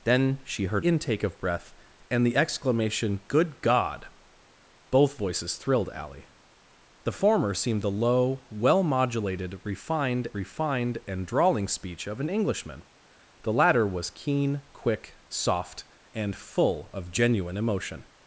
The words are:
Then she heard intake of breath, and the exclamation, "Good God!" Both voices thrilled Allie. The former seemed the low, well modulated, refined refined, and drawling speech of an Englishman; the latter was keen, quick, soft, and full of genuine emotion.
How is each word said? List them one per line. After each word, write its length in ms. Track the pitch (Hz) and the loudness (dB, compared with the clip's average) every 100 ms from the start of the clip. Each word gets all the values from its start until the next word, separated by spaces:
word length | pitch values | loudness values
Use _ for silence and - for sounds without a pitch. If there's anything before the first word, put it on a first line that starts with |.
Then 360 | 120 127 135 135 | 2 2 2 0
she 220 | - - | -6 -4
heard 200 | 98 104 | 0 2
intake 400 | 170 165 - 107 | 2 0 0 0
of 160 | 98 - | -2 -2
breath, 340 | 92 87 - - - - - | -4 -4 -8 -20 -20 -20 -2
and 160 | 120 | 2
the 120 | 120 127 | 4 2
exclamation, 840 | 131 - 135 113 110 - 110 101 - | 0 0 0 2 0 -2 -2 -4 0
"Good 340 | 143 170 135 | 2 2 0
God!" 460 | 117 123 85 71 - - - - _ _ _ _ _ | 2 2 2 -6 -14 -20 -20 -20 _ _ _ _ _
Both 260 | 131 143 - | 4 4 2
voices 400 | 98 85 85 - | -4 -4 -6 -6
thrilled 320 | - 127 95 | 0 0 0
Allie. 380 | 71 73 69 - _ _ _ _ _ _ _ | -6 -12 -14 -20 _ _ _ _ _ _ _
The 80 | - | -6
former 420 | - 202 220 107 | 2 2 4 2
seemed 300 | 98 123 107 | 0 0 0
the 80 | 101 | 0
low, 540 | 101 117 127 127 135 - | 0 2 4 2 -2 -8
well 320 | 107 120 185 | 0 4 4
modulated, 800 | 175 131 123 117 101 92 92 92 | 4 2 0 0 -2 -4 -6 -6
refined 680 | 104 98 - 160 131 123 120 | -8 -8 -4 -2 0 -2 -4
refined, 680 | 104 95 - 156 131 120 117 - | -6 -8 -4 -2 0 -2 -4 -6
and 200 | 92 90 | -6 -2
drawling 400 | 123 180 127 98 | 2 2 2 -2
speech 400 | - 92 85 - | -4 -8 -8 -8
of 140 | 107 | -6
an 80 | 151 | -4
Englishman; 560 | 208 185 110 80 71 - _ _ _ - _ | 0 0 -2 -6 -14 -18 _ _ _ -20 _
the 100 | - | -2
latter 320 | 113 170 135 | 4 4 4
was 240 | 104 90 87 | 2 0 -6
keen, 520 | - - 143 139 143 - | -6 -2 0 0 -2 -8
quick, 460 | - 123 107 - - _ | -4 -2 -2 -6 -20 _
soft, 560 | - - 90 87 - - - _ | -4 0 -2 -4 -14 -18 -20 _
and 220 | 113 104 | -4 -4
full 560 | 92 - - 135 80 - | -4 -6 2 2 0 -6
of 160 | 101 87 | -10 -6
genuine 480 | 101 120 113 87 95 | 2 2 2 0 -2
emotion. 480 | 113 98 - 76 - _ | 0 -2 -4 -12 -16 _